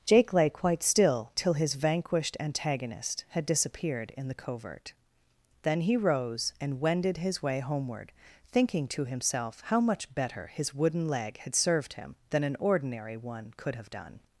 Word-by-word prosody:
"Jake 230 -1 +8
lay 165 -4 +6
quite 170 +1 0
still 135 - +5
till 180 -2 +3
his 155 -2 +1
vanquished 160 +2 0
antagonist 135 -6 -3
had 165 -3 -3
disappeared 150 -6 0
in 135 0 -7
the 130 - -6
covert. 115 -9 -10 0.7
Then 155 +1 +1
he 220 +8 +3
rose 130 - +1
and 140 -2 -4
wended 175 +3 +2
his 180 0 -2
way 135 -2 0
homeward, 135 -5 -5 0.4
thinking 230 - +2
to 145 - -3
himself 125 -2 -2
how 225 +1 +4
much 215 - 0
better 130 -4 -4
his 150 -3 -4
wooden 165 +3 +1
leg 120 -8 -3
had - - -6
served 165 -5 +3
him - - -14 0.2
than 150 -1 +2
an 140 -2 -2
ordinary 130 - 0
one 115 -1 -11
could 140 -3 -5
have 110 -3 -14
done. - - -13
145 Hz, 165 wpm, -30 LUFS, 125-170 Hz, 0.7 s, Jake